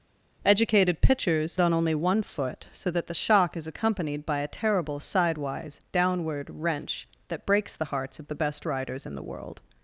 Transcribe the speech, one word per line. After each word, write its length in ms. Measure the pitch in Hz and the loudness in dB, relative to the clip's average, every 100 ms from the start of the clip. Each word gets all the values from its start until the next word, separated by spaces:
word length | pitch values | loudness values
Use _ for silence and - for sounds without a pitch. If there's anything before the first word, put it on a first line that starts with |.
| _ _ _ _ | _ _ _ _
Educated 580 | 196 202 226 214 180 165 | 2 4 4 4 4 6
"pitchers" 580 | - 262 - 160 156 - | 6 6 2 0 0 2
on 140 | 175 | 4
only 220 | 165 165 | 4 2
one 260 | 156 175 214 | 2 2 0
foot, 460 | - - 131 - - | 0 -4 -4 -6 -14
so 200 | - - | -6 -2
that 160 | 170 - | -2 -2
the 80 | |
shock 420 | 165 - 208 175 170 | -6 4 4 4 -2
is 100 | 156 | -8
accompanied 560 | - 226 208 156 147 | -2 -2 0 -2 -4
by 160 | 147 147 | -2 -2
a 80 | 147 | -2
terrible 520 | - 220 202 151 143 | -2 0 0 -2 -4
sidewise, 840 | - 190 175 151 139 139 147 - _ | 0 2 2 0 -4 -6 -8 -14 _
downward 580 | 175 180 180 160 147 - | 0 0 0 -2 -4 -6
wrench 540 | 156 160 147 - - - _ _ | -4 -2 -2 -4 -8 -10 _ _
that 180 | 165 - | -8 0
breaks 280 | 202 202 | 0 0
the 100 | - | -6
hearts 340 | 156 139 135 - | -4 -4 -6 -10
of 80 | 147 | -10
the 80 | |
best 320 | 147 151 - 170 | -4 -2 -2 -4
riders 400 | 135 135 131 - | -4 -4 -6 -6
in 80 | |
the 80 | 139 | -8
world. 400 | - - - - _ _ | -8 -10 -10 -12 _ _